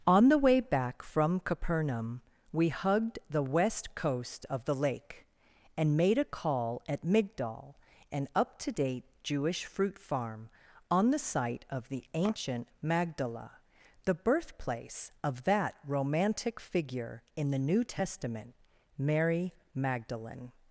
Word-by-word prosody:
On 195 +8 +10
the 305 - +9
way 260 -3 +7
back 130 - -1
from 165 +4 +2
Capernaum 140 -9 -2 0.3
we 165 +1 +4
hugged 210 +8 +1
the 150 -1 +1
west 170 +11 +1
coast 125 -6 -3
of 135 -4 -3
the 145 - 0
Lake 140 -1 -3 0.5
and 155 -2 +3
made 185 +7 +5
a 290 - +5
call 125 - -2
at 145 -2 -3
Migdal, 160 - 0 0.4
an 140 -1 -3
up 235 - +1
to 285 - -3
date 130 - -1 0.2
Jewish 150 +4 -1
fruit 195 0 -2
farm 115 -2 -5 0.4
on 190 +8 +6
the 300 - +3
site 120 - -2
of 130 -3 -6
the 135 -3 -6
ancient 160 - -1
Magdala, 155 -8 -1 0.5
the 190 - +4
birthplace 270 - -2
of 125 -4 -3
that 200 0 +3
romantic 170 - 0
figure 125 -9 -4
in 145 -3 -1
the 135 - 0
New 175 - +3
Testament, 125 - -5 0.5
Mary 165 +5 +2 0.2
Magdalene. 125 -1 -4
150 Hz, 135 wpm, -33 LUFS, 130-190 Hz, 0.5 s, On